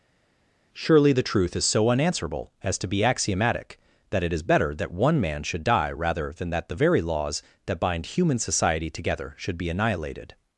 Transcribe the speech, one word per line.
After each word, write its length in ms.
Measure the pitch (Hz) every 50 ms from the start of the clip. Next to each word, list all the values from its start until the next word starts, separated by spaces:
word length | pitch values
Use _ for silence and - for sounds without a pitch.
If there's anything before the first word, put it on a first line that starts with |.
| _ _ _ _ _ _ _ _ _ _ _ _ _ _ _
Surely 380 | - - - 160 151 143 147
the 120 | 135 127 123
truth 300 | - - 107 90 85 -
is 120 | 92 -
so 240 | - - 113 107 117
unanswerable 640 | 123 127 151 180 175 - - 76 - 67 58 - _ _ -
as 140 | 98 98
to 100 | - -
be 160 | 95 98 98 107
axiomatic, 720 | 123 131 - - - 95 90 113 120 95 - - _ - _ _ _ _ _ _ _
that 140 | - 95 87
it 80 | 85
is 100 | 87 80
better 320 | 82 - 165 160 92 73 76
that 160 | 78 98 71
one 300 | 82 90 117 147 170 147
man 240 | 98 78 73 73 73
should 220 | - - 85 78
die 260 | 117 117 98 78 73
rather 400 | 71 67 82 82 82 85 76 69
than 180 | 76 - 92 85
that 200 | 82 82 - -
the 60 | -
very 280 | 90 139 175 175 117
laws 400 | 85 82 82 76 73 73 73 - - _ _ _ _
that 140 | - 95 85
bind 260 | 101 92 87 82 82
human 320 | - - 180 180 165 131
society 540 | 113 - - 92 - 107 90 80 80 80 80
together 420 | - - 85 92 82 76 69 64 71
should 220 | - - - 87
be 140 | 85 90 82
annihilated. 640 | 82 95 107 117 101 87 78 71 64 - - - - _ _ _ _